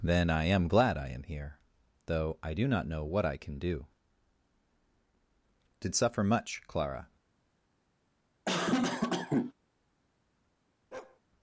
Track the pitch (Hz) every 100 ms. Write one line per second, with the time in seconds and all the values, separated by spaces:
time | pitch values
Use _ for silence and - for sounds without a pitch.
0 | 82 87 85 80 80 98 85 98 123 76
1 | 67 62 69 76 71 - _ _ _ _
2 | - 82 80 78 80 80 135 107 76 78
3 | 76 95 87 69 - 69 87 78 71 _
4 | _ _ _ _ _ _ _ _ _ _
5 | _ _ _ _ _ _ _ _ 98 -
6 | 120 - 101 110 - - - 85 71 64
7 | - _ _ _ _ _ _ _ _ _
8 | _ _ _ _ - - - 254 247 -
9 | - 247 - 139 - _ _ _ _ _
10 | _ _ _ _ _ _ _ _ _ -
11 | - _ _ _